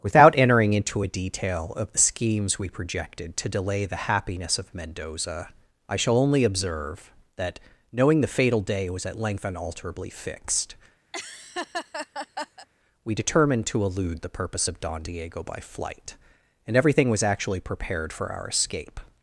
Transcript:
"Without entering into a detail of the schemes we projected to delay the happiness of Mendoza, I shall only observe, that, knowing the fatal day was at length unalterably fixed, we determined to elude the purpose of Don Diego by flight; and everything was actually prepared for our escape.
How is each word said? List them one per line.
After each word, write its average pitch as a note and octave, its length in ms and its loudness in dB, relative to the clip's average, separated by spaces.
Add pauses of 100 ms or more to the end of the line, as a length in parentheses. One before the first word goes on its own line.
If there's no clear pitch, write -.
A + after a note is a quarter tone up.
"Without D3+ 320 10
entering A#2+ 380 6
into G#2 300 0
a G2 60 -2
detail F#2 680 -4
of G#2+ 160 -4
the - 80 -2
schemes G#2+ 640 0
we F#2+ 100 -4
projected F2 680 -8
to A#2 120 -6
delay G2+ 360 -2
the - 200 -6
happiness F#2+ 540 -2
of - 140 -14
Mendoza, E2 760 -8 (400)
I G#2 60 -2
shall A#2 220 2
only C#3 260 4
observe, F2 680 -4 (260)
that, F2+ 220 -6 (320)
knowing C#3 300 4
the A2+ 60 2
fatal A#2+ 340 2
day G2 280 -2
was F#2 160 -6
at G2+ 140 -8
length G#2+ 240 -4
unalterably F2+ 680 -8
fixed, - 680 -6 (2250)
we A2 120 -4
determined C3+ 520 2
to A2 160 -2
elude F#2 380 -2
the F#2+ 80 -10
purpose - 400 -6
of F2 140 -8
Don D#2+ 220 -6
Diego E2 380 -10
by - 200 -10
flight; - 560 -10 (500)
and A2 80 -4
everything C3+ 340 6
was A2 140 2
actually G2+ 380 0
prepared E2 500 -4
for F#2 220 -8
our F#2 160 -8
escape. - 500 -4 (240)